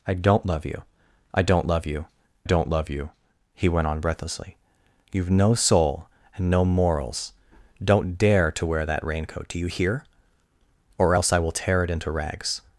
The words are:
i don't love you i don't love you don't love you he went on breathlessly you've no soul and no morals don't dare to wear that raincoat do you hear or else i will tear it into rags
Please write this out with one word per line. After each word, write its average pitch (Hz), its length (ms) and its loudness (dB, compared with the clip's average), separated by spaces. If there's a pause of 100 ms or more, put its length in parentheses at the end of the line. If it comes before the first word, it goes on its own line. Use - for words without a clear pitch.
i 101 60 -2
don't 95 320 2
love 82 200 -2
you - 180 -8 (500)
i 95 80 2
don't 87 260 2
love 82 180 0
you 73 200 -6 (380)
don't 85 280 0
love 78 180 -2
you 71 220 -8 (460)
he 92 140 0
went 82 180 2
on 78 140 -2
breathlessly 82 560 -6 (540)
you've 92 200 -2
no 98 240 6
soul 82 520 2 (280)
and 90 160 -2
no 92 140 4
morals 87 680 0 (500)
don't 98 340 2
dare 98 360 4
to - 120 -4
wear 80 200 -2
that 80 180 -4
raincoat 78 460 -8
do 87 100 -8
you 87 80 -4
hear 98 380 -2 (920)
or 90 180 4
else 90 200 2
i 87 60 2
will 82 140 0
tear 90 320 0
it 85 60 -4
into 82 200 -4
rags - 520 -6 (160)